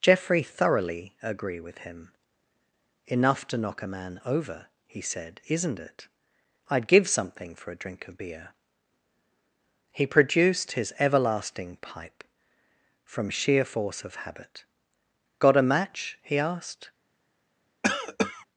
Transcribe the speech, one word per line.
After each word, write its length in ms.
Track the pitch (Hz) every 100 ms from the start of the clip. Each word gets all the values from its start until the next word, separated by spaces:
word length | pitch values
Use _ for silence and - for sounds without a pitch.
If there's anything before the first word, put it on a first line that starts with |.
Geoffrey 400 | - 185 - 175
thoroughly 720 | 135 - 180 123 87 85 101 _
agree 380 | 110 101 101 87
with 200 | 85 -
him. 320 | 87 85 85 _ _ _ _ _ _ _ _ _
"Enough 420 | - 123 131 135 -
to 80 | 120
knock 260 | 104 -
a 40 | 101
man 320 | 95 92 87
over," 420 | 123 147 143 80 - _ _
he 120 | 101
said, 420 | - - 82 95
"isn't 320 | - 165 175 98
it? 300 | 80 - - _ _ _ _ _ _
I'd 160 | 135 110
give 200 | 185 185
something 460 | - 95 - 90
for 160 | 82 -
a 60 |
drink 320 | 87 95 92 -
of 120 |
beer." 380 | 92 92 80 85 _ _ _ _ _ _ _ _ _ _ _ _ _ _
He 140 | -
produced 680 | 139 156 131 165 180 180 -
his 200 | - 107 -
everlasting 760 | 143 139 120 107 - - 90
pipe, 500 | 85 - 92 82 _ - _ _ _ _ _ _ _
from 240 | _ - 101
sheer 340 | - - 139
force 400 | 127 117 101 -
of 120 | 90
habit. 500 | - - - - - _ _ _ _ _ _ _ _
"Got 160 | 139
a 60 | 139
match?" 580 | 127 147 196 - - -
he 160 | - 143
asked. 520 | 156 175 - - - _ _ _ _ _ _ _ _ _ - - 480 - - - -